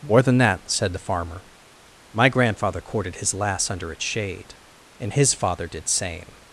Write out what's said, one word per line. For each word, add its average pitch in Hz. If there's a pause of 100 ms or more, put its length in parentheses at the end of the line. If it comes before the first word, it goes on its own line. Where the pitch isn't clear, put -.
"More 117
than 127
that," 104
said 95
the -
farmer. 85 (640)
"My 120
grandfather 107
courted 92
his -
lass 98
under 82
its 80
shade, 95 (440)
and 110
his 139
father 87
did 80
same. - (140)